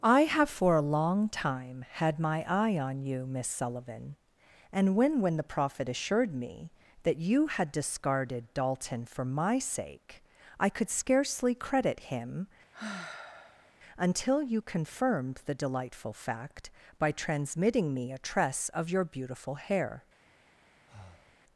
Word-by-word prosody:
I 240 +5 +9
have, 305 -1 +5
for 180 - +5
a - - +5
long 160 +8 +2
time, 130 -6 -4
had 160 -2 0
my 160 0 0
eye 205 +4 +3
on 135 -3 -3
you, 130 -1 -4
Miss 130 -2 -4
Sullivan, 120 +2 -5 0.6
and 195 0 +4
when' 265 +3 +5
when 175 -5 +2
the 155 - -1
Prophet 140 -2 -2
assured 195 - +1
me 130 +6 -9 0.3
that 165 - +2
you 225 - +4
had 185 - -1
discarded 135 -5 -2
Dalton 130 -2 -2
for 125 +3 -6
my 155 - +1
sake, 265 - -6 0.4
I 195 - +5
could 225 +2 -2
scarcely 265 -2 +3
credit 265 +2 0
him, 130 +8 -7 1.5
until 250 +11 +2
you 225 -5 -1
confirmed 180 - -1
the 145 - -3
delightful 130 -5 -4
fact, 125 +6 -8 0.3
by 155 -1 +4
transmitting 155 - +1
me 125 0 -4
a 130 - -10
tress 135 - +1
of 165 - -4
your 190 +1 +2
beautiful 130 -3 -8
hair." 185 +5 -2
155 Hz, 135 wpm, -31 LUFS, 130-205 Hz, 1.5 s, I